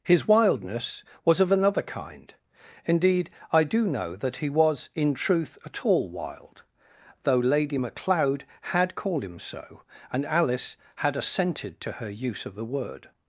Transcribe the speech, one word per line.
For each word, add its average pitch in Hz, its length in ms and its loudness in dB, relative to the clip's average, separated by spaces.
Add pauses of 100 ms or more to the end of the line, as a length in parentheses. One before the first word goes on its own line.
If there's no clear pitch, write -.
His 170 240 4
wildness 139 760 2 (200)
was 160 160 4
of 185 120 4
another 196 300 4
kind. 80 520 -12 (520)
Indeed, 175 440 2 (220)
I 160 120 6
do 220 220 0
know 95 300 -2
that 123 220 -4
he 151 120 -4
was 156 460 2
in 147 180 0
truth 170 520 -2
at - 200 -10
all 156 240 2
wild, 78 540 -10 (600)
though 131 140 2
Lady 143 400 2
Macleod 143 680 0 (160)
had 180 340 0
called 170 280 -2
him 87 160 -10
so, - 420 -14 (300)
and 139 140 -2
Alice 151 520 0 (200)
had 143 200 0
assented 156 640 -4
to 110 120 -6
her 110 160 -8
use 107 360 -6
of 98 100 -10
the 110 100 -6
word. 131 440 -8 (180)